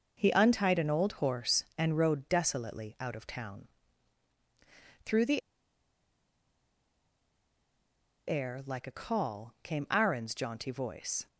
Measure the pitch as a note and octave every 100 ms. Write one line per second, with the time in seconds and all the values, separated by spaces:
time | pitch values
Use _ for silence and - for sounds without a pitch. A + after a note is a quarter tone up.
0 | _ _ G3+ - A3+ A#3 G3 F3 D3+ D3+
1 | G3+ - C#3 B2 A#2 - - - D#3+ D#3
2 | D#3+ D3 C3+ F3 E3 B2+ A2+ - G#2+ -
3 | B2+ A2 - - A2 G2+ - _ _ _
4 | _ _ _ _ _ _ - - - -
5 | - A3 A3+ C#4+ _ _ _ _ _ _
6 | _ _ _ _ _ _ _ _ _ _
7 | _ _ _ _ _ _ _ _ _ _
8 | _ _ - D3+ B2+ B2+ C#3 B2+ - -
9 | - A3+ C3+ G#2 A#2 _ - F#3+ - G#3
10 | G#3+ B2+ A2+ - B2 A2+ - B2 B2 D#2
11 | - - -